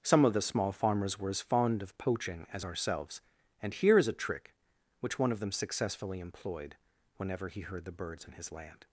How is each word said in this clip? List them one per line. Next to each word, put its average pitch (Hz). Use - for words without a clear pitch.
Some 151
of 113
the 104
small 98
farmers 101
were 98
as 98
fond 117
of 95
poaching 92
as 95
ourselves, 87
and 107
here 208
is 135
a 113
trick -
which -
one 127
of 110
them 101
successfully 98
employed 87
whenever 95
he 98
heard 87
the 92
birds 85
in -
his -
land. 80